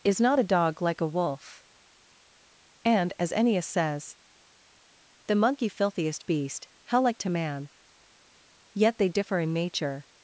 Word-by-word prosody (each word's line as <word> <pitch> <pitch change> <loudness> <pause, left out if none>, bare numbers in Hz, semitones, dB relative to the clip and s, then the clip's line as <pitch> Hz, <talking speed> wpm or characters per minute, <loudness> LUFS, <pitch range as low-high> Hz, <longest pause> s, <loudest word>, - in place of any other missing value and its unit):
Is 200 -1 +3
not 255 +4 +5
a 255 - +4
dog 170 -4 +2
like 170 -1 -1
a 165 - +2
wolf? 155 -4 -4 1.2
And, 200 -6 +3
as 175 -1 -1
Ennius 220 -6 +3
says, 155 -4 -2 1.1
The 210 - +3
monkey, 235 +2 +2
filthiest 185 -6 -2
beast, 145 -4 -3 0.2
how 245 +1 +3
like 245 -3 +2
to 195 - -3
man! 150 -5 -3 1.0
Yet 220 +3 +3
they 200 - +4
differ 190 +1 -1
in 160 -1 -1
nature. 150 -5 -3
180 Hz, 140 wpm, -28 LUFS, 160-210 Hz, 1.2 s, not